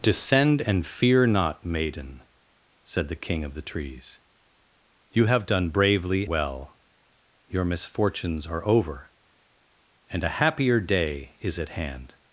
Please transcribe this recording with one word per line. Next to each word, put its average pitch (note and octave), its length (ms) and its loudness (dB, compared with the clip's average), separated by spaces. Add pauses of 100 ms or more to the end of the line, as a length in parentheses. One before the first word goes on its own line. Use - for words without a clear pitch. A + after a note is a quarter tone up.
"Descend C#3 600 4
and F#2+ 220 2
fear B2+ 440 4
not, F#2 360 0
maiden," D2 600 -6 (580)
said - 260 -4
the D2 80 -6
King D#2+ 280 -4
of C#2+ 100 -8
the D2+ 80 -10
Trees. C2+ 580 -10 (920)
"You A#2 160 4
have A#2 180 2
done F#2 240 0
bravely F#2+ 580 2
well. C#2 520 -4 (720)
Your F#2 180 -2
misfortunes F2 800 -2
are E2 220 -6
over, F2 460 0 (960)
and F2 160 -4
a E2+ 160 -2
happier C3+ 400 2
day E2 580 -2
is E2+ 220 -6
at D2+ 80 -6
hand." C2+ 480 -10 (160)